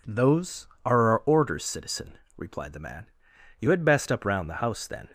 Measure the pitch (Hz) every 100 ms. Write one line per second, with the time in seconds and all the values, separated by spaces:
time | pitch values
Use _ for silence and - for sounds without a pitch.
0 | - 107 131 160 180 - - _ 120 120
1 | 113 113 - 156 143 73 - 80 - -
2 | - - _ - 82 - 76 76 73 80
3 | - _ _ _ - - 113 180 156 143
4 | - 123 101 98 80 82 117 104 - 104
5 | 95